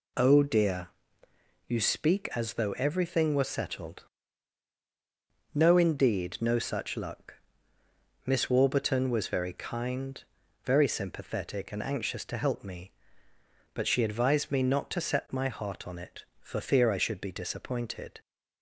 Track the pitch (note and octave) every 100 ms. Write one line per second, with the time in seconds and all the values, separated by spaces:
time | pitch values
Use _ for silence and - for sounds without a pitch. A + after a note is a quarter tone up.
0 | _ - B2+ D3 C#3+ A2 G#2 F2+ F2 _
1 | _ _ _ _ _ _ _ A#2+ - -
2 | D3+ G3 - A#2+ A2+ - G#2+ G2 C#3 F3
3 | F3 E3 D#3 C#3+ C3 - G2 - E2 F2+
4 | _ _ _ _ _ _ _ _ _ _
5 | _ _ _ _ _ D3 E3 F3+ E3+ C#3+
6 | C3 G2 F2 - A#2 A#2+ - G#2 - -
7 | F2 E2+ - - _ _ _ _ _ _
8 | _ _ - C3 - B2+ C3+ C#3 - C3
9 | C3 A#2 - F#2+ F2+ - - A#2+ B2 B2+
10 | C3+ C3+ - _ _ _ - C#3 C#3 -
11 | F#2+ - - G#2 E2+ G2+ - G#2 A#2 C#3
12 | - G#2+ - A2+ C3+ A#2 G2+ F2 F2+ _
13 | _ - - - _ _ _ - G#2 -
14 | A2 G#2+ B2 D3 - C3+ B2+ C#3 - F3+
15 | - D3 - C3 C3 - G#2 F#2+ - F2+
16 | F2 - - _ - A2 - C3+ A#2+ G2
17 | - F#2+ G2 F#2+ A2 F#2+ - B2 A#2 -
18 | - - _ _ _ _